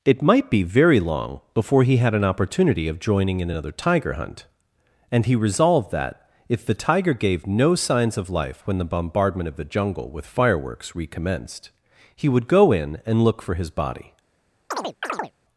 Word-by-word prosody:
It 135 +1 +3
might 265 - +5
be 105 -6 +2
very 135 - +6
long 75 -7 -5
before 115 +5 +3
he 130 +1 +4
had 120 -2 +2
an 105 - +1
opportunity 95 - +1
of 80 +1 -6
joining 95 -2 0
in 85 -1 -4
another 80 -3 -6
tiger 175 -4 0
hunt; - - -11 0.6
and 120 -2 +2
he 130 - +3
resolved 125 - +3
that, 65 -7 -6 0.2
if - - -2
the - - 0
tiger 185 -3 +1
gave 100 - -2
no 130 - +3
signs 120 -8 +1
of 100 -3 -6
life 75 -7 -5
when 100 -2 -3
the 90 - -2
bombardment 85 +2 -2
of 75 - -12
the 85 - -8
jungle 100 +4 -4
with - - -12
fireworks 110 - -1
recommenced, 85 +2 -7 0.4
he 150 - -2
would 125 -3 +2
go 200 +7 +7
in 75 -4 -2
and 115 +1 +2
look 110 -1 +1
for 95 - -5
his 85 -2 -6
body. - - -7
100 Hz, 175 wpm, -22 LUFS, 85-125 Hz, 0.6 s, go